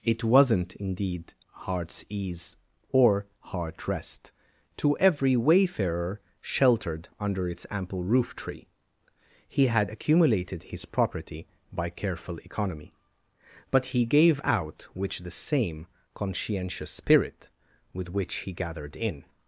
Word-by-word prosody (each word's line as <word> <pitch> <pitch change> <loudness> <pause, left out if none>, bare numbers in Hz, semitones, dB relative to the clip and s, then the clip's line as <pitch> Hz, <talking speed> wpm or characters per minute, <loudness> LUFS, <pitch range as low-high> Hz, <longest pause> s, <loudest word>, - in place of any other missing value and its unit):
It 115 0 0
wasn't 115 -7 +5
indeed 95 -3 -4 0.2
"heart's 90 -3 -2
ease," 95 -4 -1 0.3
or 105 -6 +5
heart 85 -3 -7
rest, - - -3 0.5
to 145 0 +2
every 145 -9 +4
wayfarer 110 - +2 0.2
sheltered 95 - +1
under 95 -3 -2
its 85 - -6
ample 95 -2 -4
roof 120 +6 +1
tree. - - -9 0.8
He 135 -1 +3
had 110 -4 +2
accumulated 110 - +2
his - - -6
property 80 +1 -2 0.2
by 85 0 -3
careful 85 -2 -5
economy, 90 -8 -5 0.8
but 130 -1 +4
he 125 -2 +1
gave 150 +3 +5
out 85 -9 -1
which 95 0 -3
the 90 -1 -9
same 90 - +1 0.3
conscientious 95 -1 -3
spirit - - +2 0.4
with 90 -1 -6
which 100 0 -2
he 95 - -5
gathered 80 -4 -6
in. - - -4
100 Hz, 120 wpm, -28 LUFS, 90-120 Hz, 0.8 s, wasn't